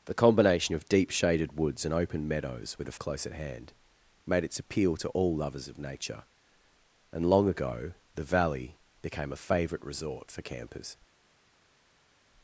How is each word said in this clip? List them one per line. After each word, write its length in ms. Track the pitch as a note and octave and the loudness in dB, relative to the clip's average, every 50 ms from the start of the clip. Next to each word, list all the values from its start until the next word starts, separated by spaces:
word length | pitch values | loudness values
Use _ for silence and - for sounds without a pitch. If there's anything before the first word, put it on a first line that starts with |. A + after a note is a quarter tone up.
| _ | _
The 100 | - - | -6 2
combination 580 | - A#2 A#2 A2+ G#2 G#2 G2 F2 E2 - - E2+ | 6 6 8 8 8 8 6 6 4 2 0 -2
of 160 | D#2+ - _ | -4 0 _
deep 220 | G2 G2 F2+ - | 4 4 4 4
shaded 480 | - - - F2 E2+ D#2+ D#2+ C#2+ C#2+ D#2 | 0 0 2 4 4 2 0 -2 -2 -2
woods 260 | D#2+ D2 C2 - - | -2 0 0 -2 -2
and 80 | D#2 D#2 | 0 0
open 340 | E2+ F2 - - D#2+ D2+ | 0 0 0 -2 -4 -2
meadows, 480 | D2+ D#2 D2+ - C2 B1 A#1 G#1+ - - - | -2 -2 -4 -4 -6 -8 -8 -10 -10 -8 -8
with 80 | C#2 | -8
a 120 | C2 - | -10 -10
close 320 | - - - C#2+ C#2 - | -8 -6 -6 -6 -6 -6
at 60 | - - | -8 -8
hand, 400 | D#2 D#2 C#2+ B1 A#1 A#1+ - - _ _ _ _ _ _ _ _ _ _ | -8 -8 -8 -10 -10 -14 -18 -20 _ _ _ _ _ _ _ _ _ _
made 180 | - F#2 F2+ D#2+ | 0 0 0 0
its 160 | D2+ - - | 0 -6 -8
appeal 380 | - _ - A2+ G2 F2+ D#2+ | -8 _ 0 2 2 2 2
to 120 | - - - | 0 -4 -2
all 280 | - F#2 F#2+ F2+ D#2+ | 0 2 2 2 2
lovers 300 | D2+ D2+ C#2+ C2 C#2 B1+ | 0 -2 -4 -4 -8 -12
of 100 | - - | -12 -12
nature, 460 | - C#2+ C#2 C2+ - - - A1+ - - _ _ _ _ _ _ _ _ _ _ _ _ _ _ _ _ _ | -12 -10 -10 -10 -10 -10 -10 -10 -12 -14 _ _ _ _ _ _ _ _ _ _ _ _ _ _ _ _ _
and 180 | - E2 E2+ F2 | -4 0 4 6
long 180 | F#2+ G2 G2+ | 6 6 6
ago 460 | G2 F2 - D2+ B1 A#1 A#1 B1+ F2 F2+ _ _ _ _ | 4 2 0 -4 -4 -4 -6 -8 -10 -12 _ _ _ _
the 80 | - D#2 | -10 -4
Valley 560 | C#2 F2+ F2+ F2 D#2+ C#2+ B1+ B1+ B1+ - _ _ _ _ _ - | 0 2 2 2 2 0 -4 -8 -10 -14 _ _ _ _ _ -10
became 280 | E2 - - D2 C#2 | -8 -6 -6 -6 -6
a 120 | C#2 - - | -8 -10 -2
favorite 420 | - F#2+ F2 E2+ D#2+ F2 - - | 0 0 0 0 -2 -4 -8 -8
resort 460 | C#2+ C#2+ C#2+ D#2 D#2 C2+ - - - | -8 -8 -8 -6 -8 -8 -10 -12 -14
for 100 | - - | -14 -14
campers. 560 | - - C2+ B1 A#1 - - - - - - _ _ _ _ _ _ _ _ _ _ _ _ _ _ _ _ _ _ _ _ _ _ _ _ _ _ _ _ - | -12 -10 -12 -12 -12 -12 -14 -14 -14 -14 -16 _ _ _ _ _ _ _ _ _ _ _ _ _ _ _ _ _ _ _ _ _ _ _ _ _ _ _ _ -20